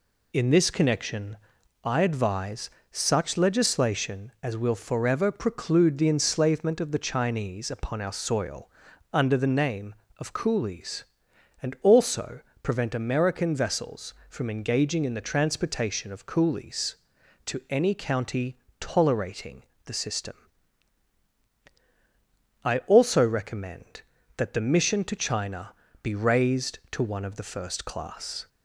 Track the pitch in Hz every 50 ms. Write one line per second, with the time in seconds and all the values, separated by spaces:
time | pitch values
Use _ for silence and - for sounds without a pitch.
0 | _ _ _ _ _ _ - 143 123 123 139 180 180 - - - 160 131 113 -
1 | - - - 107 101 101 107 - _ _ _ _ _ _ _ _ _ 120 120 143
2 | 185 190 156 131 123 104 98 95 92 101 113 127 - - - _ _ _ - -
3 | - - 147 143 165 - - 175 175 196 190 247 233 - - - 131 113 104 -
4 | - - 101 95 101 120 _ _ - 127 110 113 120 120 113 104 - - 127 113
5 | 117 123 131 143 196 202 196 - - 233 226 - - - 160 170 175 160 143 135
6 | 160 160 151 147 - - - - 156 160 156 151 - 160 160 - 170 151 147 143
7 | - - - 131 120 120 117 110 104 95 92 101 113 - 135 - - - 117 107
8 | 101 98 98 - - - 120 107 92 71 69 65 - _ _ - - - - _
9 | _ _ - 160 135 131 139 131 135 135 131 139 147 139 107 98 104 104 104 _
10 | _ _ _ _ - - _ - - 220 226 208 127 101 90 85 - - - -
11 | - _ _ _ _ _ _ _ _ _ _ _ - 127 - _ - 196 214 247
12 | - - - 117 - - - - _ _ _ _ - - 120 123 120 110 - 117
13 | 113 117 127 147 170 185 175 - 180 170 156 131 127 101 - - 123 - - -
14 | - - - - - - - - 127 113 107 110 104 - 120 131 147 143 165 165
15 | 147 127 117 110 - - - 147 147 156 - - - 156 - - 120 104 - -
16 | - 98 98 - - - - 165 165 165 131 95 - 87 - - - - - _
17 | _ _ _ _ _ _ _ _ _ - - 131 _ - 139 135 165 196 202 202
18 | - - 135 127 123 - - 127 123 127 - _ _ _ _ _ - - - 185
19 | 165 151 127 107 95 90 101 - - 76 67 - _ _ _ _ _ - - -
20 | - 107 - - - - - _ _ _ _ _ _ _ _ _ _ _ _ _
21 | _ _ _ _ _ _ _ _ _ _ _ _ _ - _ _ _ _ _ _
22 | _ _ _ _ _ _ _ _ _ _ _ _ _ 123 120 123 - - 196 233
23 | 247 - - 160 123 113 113 107 - - - 104 95 92 85 - - _ _ -
24 | _ _ _ _ _ _ _ - 120 - - 143 110 120 147 170 - - 214 208
25 | 190 - 208 - - - 131 107 101 98 98 90 92 - - _ _ _ _ -
26 | - 120 104 101 110 117 117 127 127 127 131 131 127 - - - _ _ - -
27 | 127 104 104 98 98 98 104 - 107 - - 101 90 87 - - - - - 90
28 | 76 - - - - - - - - _ _ _